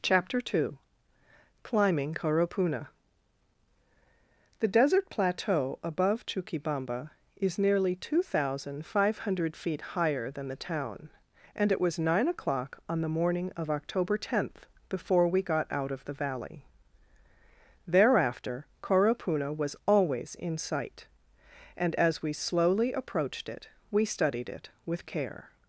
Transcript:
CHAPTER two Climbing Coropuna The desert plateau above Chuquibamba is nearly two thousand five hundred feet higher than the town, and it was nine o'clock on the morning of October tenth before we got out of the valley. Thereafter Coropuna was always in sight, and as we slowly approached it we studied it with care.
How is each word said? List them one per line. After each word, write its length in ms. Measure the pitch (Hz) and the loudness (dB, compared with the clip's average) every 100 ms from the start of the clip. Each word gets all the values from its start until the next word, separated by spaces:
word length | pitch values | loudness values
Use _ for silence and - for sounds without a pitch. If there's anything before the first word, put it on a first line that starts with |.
CHAPTER 380 | - 185 185 247 | 4 2 2 -4
two 380 | - 175 131 143 _ _ _ _ _ - _ _ | -2 -2 -2 -6 _ _ _ _ _ -20 _ _
Climbing 540 | - 214 202 160 143 | -2 2 2 2 -2
Coropuna 720 | 160 160 156 170 - 180 127 135 _ _ _ _ _ _ _ _ _ _ _ _ _ _ _ _ _ | -2 0 2 0 0 -2 -2 -8 _ _ _ _ _ _ _ _ _ _ _ _ _ _ _ _ _
The 80 | 208 | 4
desert 440 | 226 285 381 - | 6 6 4 2
plateau 640 | - 185 180 - 170 131 - | 0 0 0 0 0 0 -4
above 420 | 175 156 185 226 | -6 0 0 0
Chuquibamba 880 | - 196 180 156 156 143 127 123 151 _ _ | -4 -6 -4 -6 -2 -4 -4 -6 -8 _ _
is 240 | - 190 190 | -4 -2 2
nearly 360 | 196 202 185 | 2 4 2
two 280 | 185 - 311 | -2 0 -2
thousand 600 | 381 165 139 139 147 143 | 0 0 0 -4 -6 -10
five 360 | 156 208 202 220 | -2 2 2 0
hundred 360 | 214 185 165 | -4 -2 -2
feet 260 | - 175 147 | -2 -6 -4
higher 500 | - 185 165 139 117 | -6 -2 0 0 -4
than 160 | 143 139 | -6 -8
the 80 | |
town, 560 | 135 - 160 127 98 151 _ _ _ - | -8 -6 -4 -4 -8 -16 _ _ _ -18
and 180 | - 208 | -2 0
it 80 | 202 | 2
was 200 | 175 165 | 0 0
nine 280 | 160 175 294 | 2 2 0
o'clock 540 | 349 - 135 131 - - | -2 -2 -2 -4 -12 -6
on 120 | 165 | -2
the 140 | 160 | -2
morning 360 | 160 170 175 180 | 0 0 0 -4
of 140 | - 151 | -6 -4
October 480 | 147 - 190 180 214 | -4 -2 -4 -2 -2
tenth 480 | - 226 127 - - _ _ | 0 -2 -2 -8 -20 _ _
before 380 | 185 - 180 175 | -8 2 4 4
we 160 | 185 | 0
got 280 | 185 156 - | 0 -2 -2
out 200 | 143 135 | -4 -4
of 120 | 135 - | -6 -8
the 80 | |
valley. 500 | 139 143 131 98 - - _ _ _ _ - - _ - - - _ - | -6 -4 -4 -8 -12 -18 _ _ _ _ -20 -20 _ -20 -20 -20 _ 2
Thereafter 800 | 180 226 226 131 - - 123 - _ | 6 6 6 2 -2 -8 -8 -10 _
Coropuna 720 | - 190 208 233 - 151 143 | 2 4 4 2 0 -2 -2
was 220 | 151 147 - - | -2 -4 -2 4
always 480 | 208 175 123 - | 6 4 0 -4
in 220 | - 175 160 | -6 -4 -4
sight, 520 | - 143 127 - - _ _ _ - - - - | -2 -4 -4 -10 -20 _ _ _ -20 -20 -20 -2
and 180 | 175 - | 0 4
as 260 | 165 156 | 2 2
we 100 | 156 | -4
slowly 640 | 151 - 170 170 196 240 | -4 -2 2 4 4 0
approached 560 | 254 - 175 139 - - | -2 -4 -2 -2 -4 -10
it 180 | - - _ _ | -12 -16 _ _
we 140 | 208 220 | 0 0
studied 420 | - 156 123 123 | 0 0 0 -6
it 220 | - - _ - | -10 -14 _ -6
with 180 | 170 | -6
care. 460 | - 160 127 - - _ | -4 -4 -4 -8 -18 _